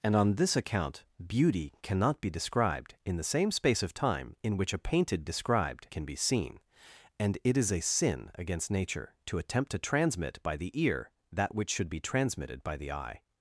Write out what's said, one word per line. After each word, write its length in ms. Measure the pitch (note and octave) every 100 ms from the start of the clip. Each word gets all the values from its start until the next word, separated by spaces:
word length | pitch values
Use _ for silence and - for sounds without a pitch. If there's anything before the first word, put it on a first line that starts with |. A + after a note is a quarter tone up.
And 120 | G#2+
on 200 | G#2+ G2+
this 200 | G2+ F3+
account 500 | C#3 - G#2 D2 - - -
beauty 480 | F2 A#2 E3 F#2+ D2 _
cannot 380 | - F#2+ A2+ D3
be 80 | G2+
described 680 | E2 - A#2+ G#2+ C#2 - -
in 120 | - E2+
the 140 | -
same 200 | D3 G#3
space 320 | - D3 A#2
of 100 | F#2
time 420 | - C3+ D2 A2 -
in 160 | A2 G2
which 160 | F#2
a 60 | F#2+
painted 440 | - E3 F3+ F2+
described 640 | D2+ - - A#2 D2+ B1 -
can 200 | - D2
be 100 | D2
seen, 440 | - B2 D#2 - _ _ - - - -
and 180 | G#2 G2
it 140 | A#2+ C3
is 120 | G#2+
a 120 | F2+
sin 480 | - - D#3+ C2+ G1+ -
against 340 | F2 E2+ -
nature 440 | G2 F#2 - - _ -
to 120 | F2
attempt 320 | - B2 C#3
to 60 | F#2
transmit 600 | - C#3+ E3 F#2 C#2+ -
by 140 | D#2 D2+
the 160 | F2+ C#3+
ear 300 | D#3 C#2 - _ _
that 240 | F#2+ G2+
which 160 | G#2+ G#2
should 200 | - E2+
be 100 | D#2+
transmitted 640 | - C3 C3+ - C2+ C2
by 140 | - D2
the 120 | C#2
eye. 320 | C#2+ B1 - _ _